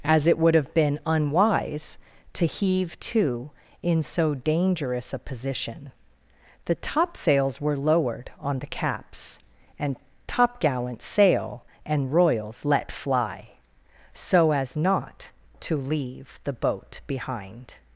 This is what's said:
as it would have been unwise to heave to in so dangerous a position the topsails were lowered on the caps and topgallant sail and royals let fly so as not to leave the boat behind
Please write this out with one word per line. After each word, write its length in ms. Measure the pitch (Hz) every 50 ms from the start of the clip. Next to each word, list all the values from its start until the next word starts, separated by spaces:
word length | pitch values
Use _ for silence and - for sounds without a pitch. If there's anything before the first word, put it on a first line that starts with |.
| -
as 240 | 147 160 160 143
it 100 | 165 165
would 180 | - 160 165 156
have 180 | 160 139 - -
been 260 | 165 151 147 143 - -
unwise 920 | 160 160 156 151 143 139 170 208 226 185 131 - 131 139 156 - - - - - - - - _ - -
to 120 | - 175
heave 540 | 156 - - 196 190 185 185 185 165 - -
to 520 | - - - 226 190 139 123 120 127 147 - - _ _ - _ -
in 200 | 175 170 160 151
so 300 | - - - 160 156 147
dangerous 800 | 135 - 156 156 170 185 190 185 - 147 127 123 123 - - -
a 60 | 123
position 720 | _ - 135 113 127 135 123 - - - 113 - 143 139 - _ _ _ _ _ _ _ _ _ _ - - _ _
the 100 | - 170
topsails 840 | - - - - 294 339 349 - - - 170 143 139 135 139 127 -
were 180 | 147 151 147
lowered 540 | 139 139 151 156 170 151 123 113 - 127 - - -
on 200 | - 143 143 131
the 80 | -
caps 720 | - - - 160 143 113 107 - _ - - - - - - _ _ _ _ - _ _ -
and 180 | 151 143 131 - _ _ _ _ _
topgallant 760 | - - - 247 240 - - - 143 127 123 123 123 123 -
sail 600 | - - - - 202 190 147 104 104 107 110 117 _ - - _ -
and 260 | - 151 147 135 131
royals 520 | 139 170 180 165 127 110 107 107 113 - -
let 280 | 147 147 123 - -
fly 600 | - - - 143 131 127 117 101 90 - - - - _ _ _ _ _ _ _ _ - - - -
so 380 | - - - - 175 165 156
as 240 | 151 139 135 - -
not 560 | 151 156 185 196 143 - - - - - - - - - - - -
to 160 | - - 165
leave 600 | 143 131 135 156 151 135 123 131 131 131 - - - -
the 100 | 147 127
boat 480 | - - 131 107 98 - - - - -
behind 680 | - 135 123 - - 127 107 98 95 101 117 131 - - - _ _ _